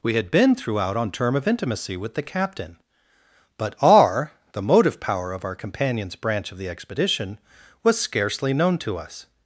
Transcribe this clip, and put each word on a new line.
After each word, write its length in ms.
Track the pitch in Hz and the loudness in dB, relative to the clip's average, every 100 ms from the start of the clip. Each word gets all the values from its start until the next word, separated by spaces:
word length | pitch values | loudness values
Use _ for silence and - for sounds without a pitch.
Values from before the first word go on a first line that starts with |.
We 120 | 120 | 0
had 160 | 113 95 | 0 2
been 240 | 160 269 | 4 4
throughout 420 | - - 104 95 104 | 4 0 0 0 -2
on 140 | 113 | -4
term 240 | - 123 | -2 0
of 120 | 139 165 | 0 0
intimacy 480 | 233 151 107 - | -2 -2 -4 -6
with 200 | 92 110 | -8 -6
the 80 | - | -6
captain, 540 | 143 185 190 - 85 87 _ _ _ _ _ _ _ - | -6 -4 -4 -6 -12 -14 _ _ _ _ _ _ _ -6
but 180 | 107 - | -6 2
R., 500 | 147 208 113 101 151 _ _ | 8 8 8 2 -4 _ _
the 80 | 104 | -6
motive 380 | 98 190 185 - | 4 4 4 0
power 320 | - 98 90 | -4 -4 -4
of 140 | 92 | -6
our 100 | 95 | -8
companions' 600 | 95 107 - 139 117 95 | -8 -10 -4 -2 -2 -6
branch 360 | - 113 104 - | -6 -2 -2 -4
of 60 | 92 | -10
the 100 | 92 | -8
expedition, 720 | 85 - 101 196 - 98 104 _ - - _ | -10 -8 -2 -2 -2 -6 -8 _ -20 -20 _
was 160 | 226 226 | 0 0
scarcely 540 | - 113 101 - 135 | -2 -2 -2 -2 -2
known 240 | 135 180 175 | 2 2 0
to 180 | - 90 | -4 -6
us. 300 | 78 - - _ | -8 -16 -20 _